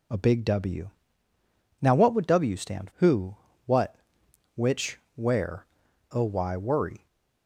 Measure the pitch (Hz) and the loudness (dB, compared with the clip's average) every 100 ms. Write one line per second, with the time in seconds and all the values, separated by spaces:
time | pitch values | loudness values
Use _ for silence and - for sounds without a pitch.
0 | _ 110 120 120 110 104 98 85 92 _ | _ 0 2 2 0 -2 -2 -6 -10 _
1 | _ _ _ _ _ _ _ _ 135 127 | _ _ _ _ _ _ _ _ 2 6
2 | 151 226 160 175 135 92 - 98 98 _ | 4 2 2 2 2 -4 -8 -10 -12 _
3 | 180 120 92 104 _ _ - 127 104 _ | 4 4 -2 -12 _ _ 0 2 2 _
4 | _ _ _ _ _ - 120 135 - - | _ _ _ _ _ -2 -2 0 -6 -10
5 | _ - 117 123 85 85 _ _ _ _ | _ -6 -2 0 -2 -8 _ _ _ _
6 | _ 120 113 98 90 92 104 147 85 110 | _ -4 -2 -2 -4 -4 -2 -2 -4 -8
7 | _ _ _ _ | _ _ _ _